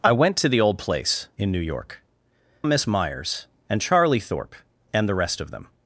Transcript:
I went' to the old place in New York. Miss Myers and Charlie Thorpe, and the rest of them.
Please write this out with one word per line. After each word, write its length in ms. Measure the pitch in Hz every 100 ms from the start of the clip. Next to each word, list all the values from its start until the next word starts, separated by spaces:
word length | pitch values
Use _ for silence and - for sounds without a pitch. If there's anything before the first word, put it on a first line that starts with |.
I 80 | 110
went' 220 | 120 165 190
to 120 | 151
the 100 | 123
old 200 | 107 101
place 480 | - 76 - - - -
in 140 | 101
New 80 | 92
York. 420 | 82 65 - - _ _ _ _ _ _
Miss 240 | 151 147 -
Myers 600 | 101 82 65 - - - _ _
and 100 | 104
Charlie 400 | - 180 170 123
Thorpe, 340 | - 78 - - _ _ _
and 160 | 110 104
the 60 |
rest 260 | 92 87 -
of 100 | 73
them. 180 | 55 - _